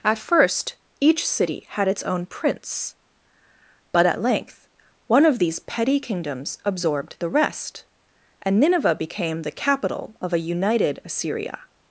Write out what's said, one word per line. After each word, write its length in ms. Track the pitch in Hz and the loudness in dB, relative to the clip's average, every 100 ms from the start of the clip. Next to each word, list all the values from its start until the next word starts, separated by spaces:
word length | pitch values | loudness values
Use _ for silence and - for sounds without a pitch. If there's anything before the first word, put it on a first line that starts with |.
At 140 | 208 220 | 0 -2
first 580 | - 339 185 - - - _ _ | 2 4 4 2 -6 -14 _ _
each 280 | 285 320 - | 2 4 -2
city 380 | - 170 151 - | -2 -2 -2 -8
had 180 | - 190 | -2 0
its 160 | 190 | 0
own 220 | - 180 | -4 -4
prince, 720 | 180 - 294 - - - - _ _ _ _ _ _ _ _ _ _ | -6 -2 -2 -2 -10 -10 -10 _ _ _ _ _ _ _ _ _ _
but 140 | 175 | 2
at 160 | 175 - | 2 2
length 460 | 226 214 - - _ _ _ _ _ | 0 -2 -4 -20 _ _ _ _ _
one 180 | 254 | 6
of 140 | 311 240 | 6 4
these 200 | 170 165 | 0 -2
petty 400 | - - 233 277 | -8 -2 0 0
kingdoms 580 | - 180 160 131 151 - | -2 -4 -4 -6 -8 -6
absorbed 540 | 208 185 170 147 143 - | -4 0 0 0 -4 -6
the 100 | 170 | -2
rest, 560 | 262 - - - - _ _ _ _ _ _ | 0 0 -4 -14 -14 _ _ _ _ _ _
and 180 | 196 196 | 0 4
Nineveh 360 | 311 359 202 | 4 4 2
became 460 | 160 160 - 170 160 | 0 -4 -4 -4 -4
the 100 | 156 | -6
capital 640 | - - 277 208 - - - | -4 0 0 0 -4 -8 -8
of 120 | 180 | -2
a 60 | 170 | -2
united 600 | 165 170 196 226 160 - | 0 0 0 2 0 -2
Assyria. 560 | 175 - 165 120 - - - _ _ | -8 -6 -4 -4 -6 -10 -16 _ _